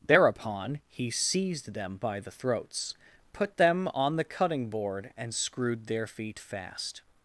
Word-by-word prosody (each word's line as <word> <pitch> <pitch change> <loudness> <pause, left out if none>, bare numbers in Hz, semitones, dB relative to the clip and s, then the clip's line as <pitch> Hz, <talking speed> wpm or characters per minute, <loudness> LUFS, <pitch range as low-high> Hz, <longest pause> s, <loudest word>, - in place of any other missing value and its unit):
Thereupon 110 +7 +6
he 125 -2 -4
seized 175 - +1
them 95 -3 -6
by 100 +1 -3
the 100 - -12
throats, - - -2 0.4
put 200 -1 -2
them 175 +1 +6
on 140 +3 +2
the 160 - +2
cutting 155 - 0
board 100 -2 -4
and 115 - -6
screwed 120 -2 -1
their 110 0 -1
feet 110 -1 -8
fast. - - -7
120 Hz, 150 wpm, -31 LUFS, 105-160 Hz, 0.4 s, Thereupon